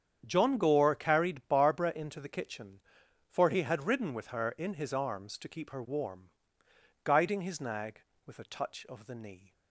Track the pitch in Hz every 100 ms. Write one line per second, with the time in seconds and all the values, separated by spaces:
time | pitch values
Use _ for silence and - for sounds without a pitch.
0 | _ _ 117 175 247 262 170 147 147 147
1 | - 156 175 143 _ 139 147 160 170 160
2 | 156 156 135 - - - 104 98 _ _
3 | _ _ _ - 180 180 139 160 151 262
4 | 196 117 - 120 113 - 180 151 139 135
5 | 139 98 104 - - 165 151 135 117 147
6 | 117 92 92 _ _ _ _ _ _ _
7 | - 147 170 202 180 170 127 107 107 -
8 | _ _ - 120 117 - - - - 117
9 | 110 120 107 92 95 _ _